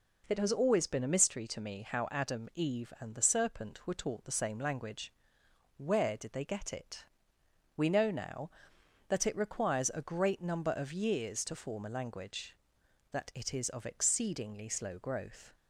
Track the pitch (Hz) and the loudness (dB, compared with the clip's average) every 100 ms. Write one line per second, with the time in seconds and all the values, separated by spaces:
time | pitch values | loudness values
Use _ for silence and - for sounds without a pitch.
0 | _ _ - 202 202 226 254 202 - 135 | _ _ -2 2 2 6 8 6 4 0
1 | 127 185 - 127 113 - 107 98 107 123 | 2 6 6 4 -6 -6 -4 -6 -4 -2
2 | 117 143 135 117 113 - 160 120 117 - | 0 -2 -2 -2 -6 -2 0 0 -6 -10
3 | 113 110 - 226 226 - 107 - - 180 | -10 2 4 6 2 -2 -10 -6 -6 -2
4 | 151 113 - - 110 107 143 135 113 110 | -2 -4 -4 -2 -2 -2 -2 -2 -6 -8
5 | - _ _ _ _ _ _ - 143 214 | -10 _ _ _ _ _ _ -10 2 4
6 | 120 107 113 131 143 196 - - - - | 4 0 -6 -6 -2 -4 -4 -8 -8 -14
7 | - _ _ _ _ _ _ - 156 202 | -16 _ _ _ _ _ _ 0 4 6
8 | 220 160 - - 156 - - - _ _ | 4 0 -6 -8 -10 -14 -20 -20 _ _
9 | _ 190 214 - 208 - 208 131 135 160 | _ 2 2 0 -4 0 2 4 2 -2
10 | - 170 196 196 175 170 156 - 139 175 | -4 2 2 2 -2 0 0 0 -4 -2
11 | 220 165 110 110 - 160 - 107 104 123 | 0 0 0 -4 -4 -6 -6 -6 -4 -4
12 | 123 95 95 - - - _ _ _ _ | -4 -6 -8 -10 -10 -18 _ _ _ _
13 | _ 143 - 131 - 135 120 127 123 - | _ -8 -6 -8 -4 -2 -2 -4 -8 0
14 | - - 220 165 107 104 110 - 101 92 | 2 2 0 -2 -6 -8 -6 -4 -4 -6
15 | 131 127 98 - - _ | -4 -4 -4 -14 -20 _